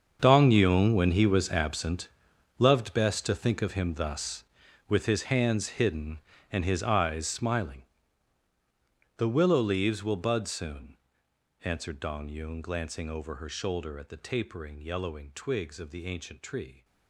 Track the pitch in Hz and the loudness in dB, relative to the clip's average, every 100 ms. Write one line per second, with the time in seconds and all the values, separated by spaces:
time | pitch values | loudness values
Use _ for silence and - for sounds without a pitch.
0 | _ _ 127 139 143 107 95 92 104 110 | _ _ 8 8 8 8 8 6 6 6
1 | 90 87 107 95 90 85 78 - 82 87 | 4 4 4 4 2 0 -2 -2 -4 -6
2 | - _ _ _ _ _ 127 135 107 117 | -8 _ _ _ _ _ 4 4 0 0
3 | 107 - - 101 120 104 101 98 87 78 | 0 -2 -4 -2 0 -2 -2 -2 -4 -2
4 | 78 76 - - _ _ - _ _ 101 | -6 -6 -8 -10 _ _ -20 _ _ 0
5 | - 104 - 131 120 110 - - 113 78 | 2 -2 0 2 2 0 -4 0 0 0
6 | 76 80 _ - _ 104 85 90 117 104 | -8 -10 _ -20 _ -4 0 0 2 2
7 | 82 78 78 - 117 117 82 67 - _ | 2 -2 -6 -4 -2 -2 -4 -12 -20 _
8 | _ _ _ _ _ _ _ _ _ _ | _ _ _ _ _ _ _ _ _ _
9 | _ - 117 123 180 156 107 95 101 107 | _ -4 0 2 4 4 2 2 0 0
10 | 104 98 104 117 98 - 80 69 67 - | -4 -2 0 -2 -4 -8 -8 -8 -14 -20
11 | _ _ _ _ _ _ 90 82 - 71 | _ _ _ _ _ _ -6 -6 -6 -8
12 | 80 76 73 76 78 82 82 87 80 - | -8 -6 -8 -8 -8 -8 -6 -6 -6 -8
13 | 80 80 78 73 78 - 101 87 80 71 | -8 -8 -8 -10 -10 -6 -4 -4 -6 -12
14 | 76 78 - 127 107 85 76 73 78 90 | -14 -16 -6 -6 -6 -10 -12 -12 -8 -6
15 | 90 76 71 - - 123 76 73 78 85 | -6 -8 -14 -10 -6 -4 -6 -12 -14 -10
16 | 87 87 - - - 131 65 - _ _ | -8 -8 -10 -16 -12 -10 -10 -18 _ _